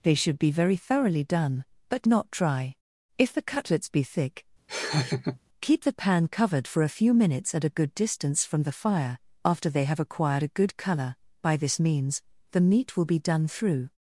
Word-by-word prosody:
They 160 -3 +5
should 150 0 +1
be 155 -1 +3
very 170 +5 +3
thoroughly 195 - +1
done, 140 -4 -1 0.3
but 250 -1 -2
not 225 -2 +3
dry. 135 -8 -1 0.4
If 255 0 +4
the 310 - -2
cutlets 180 - -2
be 145 -3 +1
thick, 135 +1 -5 1.2
keep 310 +3 +3
the 280 - +1
pan 180 -3 +2
covered 160 - 0
for 160 - +1
a 150 -2 0
few 230 +2 +4
minutes 195 - +3
at 160 -1 -2
a 155 -1 -1
good 155 -3 0
distance 170 -8 +1
from 155 -3 -1
the 145 -2 -4
fire, 150 - -1 0.3
after 170 0 +2
they 140 -2 +1
have 155 +2 -1
acquired 150 -2 -1
a 150 - 0
good 195 +5 0
colour: 135 -10 -3 0.3
by 160 -1 +3
this 145 0 0
means, 145 -4 0 0.3
the 180 - +3
meat 205 +5 +3
will 175 - +3
be 165 0 +1
done 160 0 +1
through. 155 - -2
160 Hz, 190 wpm, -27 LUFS, 145-195 Hz, 1.2 s, They